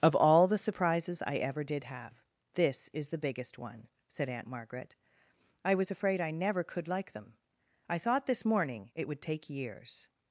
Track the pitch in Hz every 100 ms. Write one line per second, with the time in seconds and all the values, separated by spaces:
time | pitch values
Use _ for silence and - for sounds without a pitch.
0 | 165 147 156 160 185 208 - - 175 170
1 | 170 175 - 143 135 143 147 147 127 127
2 | 117 117 _ _ _ - 160 127 - 156
3 | 143 160 143 127 123 - 120 113 110 _
4 | _ - 131 123 113 123 110 123 - -
5 | _ _ _ _ _ _ 190 190 190 196
6 | 196 190 165 160 190 185 165 180 160 185
7 | 190 107 101 _ _ _ _ _ - 165
8 | 233 262 269 247 220 220 147 113 98 -
9 | 143 143 - 156 - 139 123 - - -
10 | - _ _